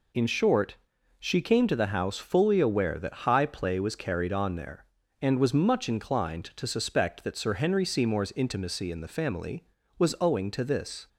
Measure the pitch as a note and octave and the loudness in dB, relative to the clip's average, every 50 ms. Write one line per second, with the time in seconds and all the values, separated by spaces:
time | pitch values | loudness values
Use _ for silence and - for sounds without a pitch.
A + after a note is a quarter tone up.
0 | _ _ _ B2 A#2 A2+ - - - G#3+ D3+ G#2 G2+ - - _ _ _ _ _ | _ _ _ 0 0 0 2 2 4 4 4 4 2 0 -6 _ _ _ _ _
1 | _ _ _ _ - - - F3+ F3 - A3+ A#3+ B3 G3+ D3 A#2 G#2+ G2 G#2 F#2 | _ _ _ _ -4 0 0 0 4 4 4 4 4 2 2 2 0 0 0 0
2 | F2+ G2 - - - - - F3+ G3+ G#3+ G#3 F#3+ D3+ A2+ G2+ G#2 F#2+ E2 D2+ D#2 | 0 0 -2 -6 -6 2 2 4 4 6 4 4 4 2 2 2 0 0 -2 -4
3 | F2 - - - - B2 A#2+ C3+ D3 D3 - - - F#2 F#2 F#2 G2 G#2+ - - | -6 -8 -8 -2 2 2 4 4 2 0 -4 -4 -2 -2 0 0 -2 -2 -4 -6
4 | - - F2+ F2 F2 F2+ G2 G2 G2+ F#2+ F2+ E2 D2 - - - - _ _ _ | -4 -2 -2 0 0 0 0 -2 -2 -2 -4 -6 -8 -10 -14 -16 -20 _ _ _
5 | _ _ _ _ C#3+ C3+ C3+ B2+ C#3 B2+ B2+ C#3+ E3+ A3+ B3+ - - - A#2 G#2+ | _ _ _ _ 0 0 4 4 4 4 4 2 2 2 0 0 -2 -4 -4 -4
6 | - - C3+ A#2+ F#2 D#2+ D#2+ E2+ E2 - - - - - - A2+ - - - C3 | -2 -2 -2 -2 -2 -2 -6 -8 -10 -12 -12 -10 -8 -6 -4 -4 -4 0 0 0
7 | F#2+ F2 - - - G#2 - - - A2+ G#2 - D3 E3+ F#3+ G3 F#3 F3 - - | 0 0 -2 -6 -8 -8 -8 -4 -4 -2 -2 0 0 0 2 0 0 0 0 0
8 | B2 A2+ G#2+ G#2 G2+ - - - C3 B2 - G2 F#2 F2 - - G2+ F2 E2+ E2+ | 0 2 2 0 -2 -2 -2 -4 -4 -2 -2 -4 -4 -6 -6 -6 -6 -6 -6 -6
9 | D#2+ D#2+ - - D#3+ C#3 F#2+ E2 E2 E2 - E3+ _ _ _ _ _ _ _ - | -8 -8 -6 -4 -4 -2 -4 -4 -6 -6 -8 -10 _ _ _ _ _ _ _ 0
10 | F3 D#3+ - - F3+ F3 C#3+ G2 F#2+ G2+ - - B2 B2+ C#3+ G#2 - - - - | 0 0 2 0 0 0 2 0 -2 -4 -4 -4 -2 -2 -2 -4 -4 -8 -12 -14
11 | - _ _ | -16 _ _